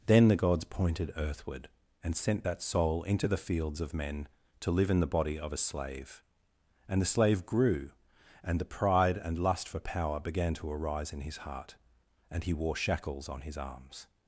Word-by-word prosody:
Then 115 0 +10
the 105 - +8
gods 90 -2 +2
pointed 85 -5 -2
earthward 75 -2 -6 0.3
and 85 - -2
sent 105 +5 0
that 90 -2 -3
soul 80 -1 +1
into 100 +2 +1
the 95 - +1
fields 80 -3 -3
of 80 -4 -5
men 75 -2 -5 0.3
to - - -1
live 95 +3 +3
in 90 -2 +5
the 85 - +2
body 75 -2 0
of 75 0 -7
a 75 - -5
slave. 70 -1 -4 0.6
And 95 0 +2
the - - +2
slave 105 -1 +4
grew, 110 - +2 0.5
and 85 0 0
the - - -3
pride 95 -2 +4
and 80 0 -4
lust 95 +1 +1
for - - -6
power 75 -3 -3
began 85 +2 -1
to 80 -1 -7
arise 75 0 -4
in 70 - -8
his 75 +2 -8
heart, - - -11 0.6
and 85 -1 -5
he 90 - 0
wore 80 -1 -2
shackles 70 -1 -2
on 70 - -8
his 75 +1 -10
arms. 65 -2 -11
80 Hz, 195 wpm, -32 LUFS, 75-90 Hz, 0.6 s, Then